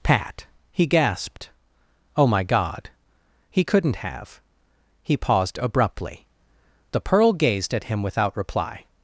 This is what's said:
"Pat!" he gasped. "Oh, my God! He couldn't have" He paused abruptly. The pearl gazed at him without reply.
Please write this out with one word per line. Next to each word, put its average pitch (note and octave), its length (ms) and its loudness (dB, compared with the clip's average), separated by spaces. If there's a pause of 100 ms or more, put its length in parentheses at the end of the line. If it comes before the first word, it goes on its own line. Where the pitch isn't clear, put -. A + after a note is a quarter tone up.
"Pat!" - 420 0 (260)
he F3+ 140 2
gasped. C#3 640 -2 (680)
"Oh, C#3+ 120 4
my G2+ 160 2
God! F#2 460 -2 (600)
He F#3 160 0
couldn't E3 320 0
have" - 440 -12 (640)
He D3 140 0
paused F#2+ 420 0
abruptly. - 680 -2 (640)
The - 100 -2
pearl A3 340 4
gazed A#2+ 400 0
at A2+ 120 -4
him G#2 180 -2
without G2+ 320 0
reply. G#2 500 -6 (180)